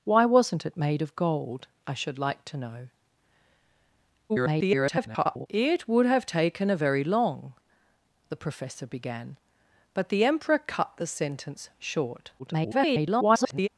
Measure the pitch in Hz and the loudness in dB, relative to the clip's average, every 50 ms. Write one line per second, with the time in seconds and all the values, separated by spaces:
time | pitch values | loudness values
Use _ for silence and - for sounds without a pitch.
0 | _ 208 214 220 233 240 240 254 233 - - 156 - 156 _ - 147 147 151 147 | _ 6 6 6 6 8 6 6 4 4 -2 -4 -4 -6 _ -2 0 0 0 0
1 | 160 143 _ - 180 170 156 147 139 123 120 127 - _ _ _ _ - 139 - | -2 -6 _ -2 0 0 0 -2 -4 -6 -10 -10 -12 _ _ _ _ -8 -6 -6
2 | - 156 135 135 139 139 143 - _ - - 139 123 117 113 120 123 123 _ _ | -6 -8 -4 -2 -2 -2 -2 -4 _ -12 -10 -10 -8 -10 -12 -14 -16 -18 _ _
3 | _ _ _ _ _ _ _ _ _ _ _ _ _ _ _ _ _ _ _ _ | _ _ _ _ _ _ _ _ _ _ _ _ _ _ _ _ _ _ _ _
4 | _ _ _ _ _ _ 214 - - 151 151 156 170 190 202 135 135 143 - 262 | _ _ _ _ _ _ 0 2 2 2 2 2 2 2 2 4 2 2 0 -2
5 | 226 - 107 - - - - 120 135 - - 208 247 294 349 339 - - 226 240 | -4 -2 -2 0 0 0 -2 -4 -10 -4 -2 0 2 2 0 -2 -2 0 2 4
6 | 247 247 262 254 240 - - 165 160 170 - - 202 196 202 156 151 139 139 139 | 4 4 2 2 0 0 0 0 0 0 0 0 0 0 0 2 2 2 2 0
7 | 139 160 202 233 247 185 135 123 127 135 127 _ _ _ _ _ _ _ _ _ | 0 0 0 2 0 0 -2 -6 -12 -18 -20 _ _ _ _ _ _ _ _ _
8 | _ _ _ _ _ _ 143 - - 156 135 - 135 123 - - 143 123 - 127 | _ _ _ _ _ _ -12 -8 -8 -8 -8 -6 -10 -12 -10 -12 -12 -10 -10 -10
9 | 120 127 117 117 117 131 139 _ _ _ _ _ _ _ _ _ _ _ _ - | -8 -8 -8 -8 -10 -14 -16 _ _ _ _ _ _ _ _ _ _ _ _ -4
10 | 185 _ 208 196 220 262 311 311 - - 311 294 - - - - - - - - | -2 _ 2 2 4 2 2 0 2 2 2 2 0 -6 -2 -2 -2 -4 -4 -10
11 | 170 160 - - 160 143 143 131 - 147 139 - - - _ _ - - - 165 | -8 -8 -4 -4 -4 -4 -4 -8 -10 -12 -12 -12 -16 -20 _ _ -12 -4 -2 -2
12 | 139 120 120 - _ - _ _ 131 - 165 160 160 - - 262 277 311 262 - | -2 -4 -6 -14 _ -20 _ _ -10 -4 -2 -2 -2 0 0 2 2 2 2 0
13 | 151 165 208 240 208 214 226 - 240 - - 190 190 196 _ | 0 2 0 2 4 4 4 4 4 -2 0 -2 -2 -2 _